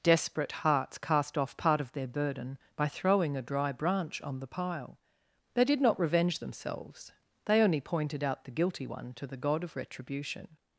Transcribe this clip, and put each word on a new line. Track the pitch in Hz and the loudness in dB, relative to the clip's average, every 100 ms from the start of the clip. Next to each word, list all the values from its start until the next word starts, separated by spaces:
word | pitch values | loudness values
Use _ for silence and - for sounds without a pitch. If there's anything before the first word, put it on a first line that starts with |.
Desperate | 170 165 - - 143 | 6 4 4 -4 -6
hearts | - 156 143 135 - | 0 2 2 0 -10
cast | - 151 143 151 | 0 2 2 -2
off | 135 - | -2 0
part | 165 151 | 2 2
of | 135 | 0
their | 143 131 | -6 -6
burden | 143 147 131 131 139 _ | -2 -2 -2 -8 -10 _
by | - 147 | -4 -4
throwing | - 185 196 160 139 | 0 2 4 2 -2
a | |
dry | 123 143 143 | -2 0 0
branch | 127 160 196 160 - | 0 0 0 -2 -8
on | 143 131 | -6 -8
the | 135 | -6
pile. | - 180 160 127 - _ _ _ _ _ | -6 -4 -4 -8 -14 _ _ _ _ _
They | - | 2
did | 247 285 | 4 6
not | 269 - | 4 4
revenge | 160 170 175 - | 4 4 4 0
themselves. | 131 110 - - - - - _ _ _ | -8 -6 -6 -6 -8 -16 -20 _ _ _
They | - 220 | 2 4
only | 214 156 | 4 2
pointed | - 165 151 143 | 0 -2 -2 -2
out | 143 131 | -2 -4
the | - | -6
guilty | 127 180 - 123 | 0 0 -2 -8
one | 131 123 | -6 -10
to | 123 135 | -10 -10
the | 131 | -4
God | 147 151 | -2 0
of | 170 135 | -2 -8
retribution. | 123 - 127 139 143 - 92 156 _ | -10 -12 -8 -6 -6 -10 -12 -20 _